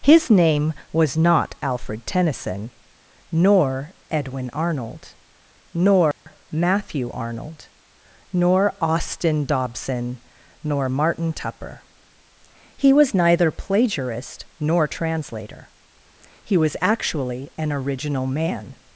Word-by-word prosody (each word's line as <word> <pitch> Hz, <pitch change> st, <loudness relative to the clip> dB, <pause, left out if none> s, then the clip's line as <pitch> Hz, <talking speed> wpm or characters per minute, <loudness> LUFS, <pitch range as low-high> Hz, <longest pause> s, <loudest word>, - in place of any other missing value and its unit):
His 315 Hz, -2 st, +7 dB
name 160 Hz, -5 st, +5 dB, 0.2 s
was 160 Hz, -3 st, +2 dB
not 165 Hz, +1 st, +3 dB
Alfred 125 Hz, -5 st, -5 dB
Tennyson, 125 Hz, -, -2 dB, 0.6 s
nor 165 Hz, -4 st, +3 dB, 0.2 s
Edwin 135 Hz, -4 st, -4 dB
Arnold, 150 Hz, -5 st, -4 dB, 0.7 s
nor 170 Hz, -4 st, +3 dB, 0.2 s
Matthew 165 Hz, -6 st, -1 dB
Arnold, 115 Hz, +6 st, -8 dB, 0.7 s
nor 185 Hz, +3 st, +3 dB
Austin 160 Hz, -1 st, 0 dB
Dobson, 125 Hz, -2 st, -3 dB, 0.4 s
nor 140 Hz, -3 st, -1 dB
Martin 160 Hz, +4 st, 0 dB
Tupper. -, -, -9 dB, 0.9 s
He 275 Hz, -1 st, +5 dB
was 285 Hz, -2 st, +5 dB
neither 170 Hz, -2 st, +4 dB
plagiarist 150 Hz, -, -2 dB
nor 155 Hz, +1 st, +2 dB
translator 150 Hz, -12 st, -6 dB, 0.7 s
he 195 Hz, -, +2 dB
was 155 Hz, -2 st, +1 dB
actually 135 Hz, -, -1 dB
an 155 Hz, -1 st, -3 dB
original 140 Hz, -1 st, -3 dB
man. 130 Hz, -, -3 dB
155 Hz, 95 wpm, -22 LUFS, 130-170 Hz, 0.9 s, His